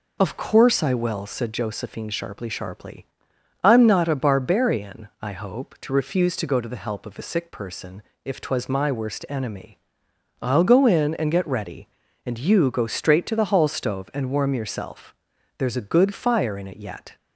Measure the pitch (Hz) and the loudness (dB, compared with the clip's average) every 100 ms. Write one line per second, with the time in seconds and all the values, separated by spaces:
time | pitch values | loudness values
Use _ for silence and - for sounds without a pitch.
0 | _ _ 180 - - 220 240 - 147 127 | _ _ 0 0 2 6 6 4 0 0
1 | 117 104 101 - 117 110 113 - 120 - | -2 -4 -8 -6 -4 -2 -4 -4 -8 -8
2 | 107 - - 104 117 - 98 92 95 - | -6 -6 -8 -8 -8 -6 -8 -8 -14 -16
3 | - _ _ _ _ _ 190 240 233 190 | -20 _ _ _ _ _ 6 8 8 6
4 | 170 143 147 139 131 202 247 120 101 104 | 2 2 2 2 2 0 2 -2 -4 -14
5 | - _ 104 95 101 101 - - - 135 | -18 _ -10 -8 -8 -8 -10 -14 -2 -2
6 | 131 185 175 - 127 127 113 113 117 104 | 0 0 0 0 -2 -2 -2 -8 -8 -8
7 | 107 - - - - - 95 - 90 95 | -8 -12 -6 -6 -6 -10 -10 -10 -14 -14
8 | _ _ - - - 131 120 135 147 120 | _ _ -10 -10 -4 -4 -2 -2 -2 -2
9 | 110 - - 143 127 98 - _ _ _ | -6 -8 -8 -6 -6 -8 -14 _ _ _
10 | _ _ _ _ 120 139 180 254 269 170 | _ _ _ _ 0 2 6 6 6 4
11 | 151 160 156 170 - 123 95 80 - _ | 2 0 0 0 0 -4 -4 -12 -16 _
12 | _ _ - 117 143 214 135 123 117 - | _ _ -8 -4 2 4 4 2 -2 -2
13 | - 156 - 214 185 190 151 - 120 98 | 2 2 2 -2 2 4 2 0 -4 -4
14 | 95 139 127 143 139 131 107 - 80 - | -6 -6 -2 0 0 0 -4 -6 -8 -12
15 | - _ _ _ _ _ 131 117 104 165 | -20 _ _ _ _ _ -4 -4 0 2
16 | 202 - 247 233 120 101 98 101 101 - | 2 0 -2 0 0 -4 -8 -10 -12 -12
17 | - - _ | -16 -20 _